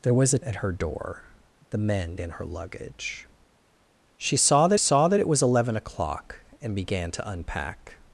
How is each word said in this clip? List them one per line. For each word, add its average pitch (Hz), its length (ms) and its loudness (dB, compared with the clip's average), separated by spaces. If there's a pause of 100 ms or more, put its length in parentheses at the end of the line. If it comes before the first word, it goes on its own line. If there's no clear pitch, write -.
There 123 100 4
was 131 200 4
a 131 100 2
at 104 140 -6
her 98 160 -4
door; - 500 -6 (480)
the 110 60 -4
men 98 420 -2
in 87 120 -6
her 90 140 -10
luggage. - 840 -10 (880)
She - 200 -2
saw 147 300 6
that 202 120 4
saw 151 300 4
that 202 120 4
it 196 80 2
was 147 160 2
eleven 123 340 2
o'clock - 600 -6 (240)
and 110 140 -6
began 92 380 -4
to - 160 -8
unpack. - 680 -8 (160)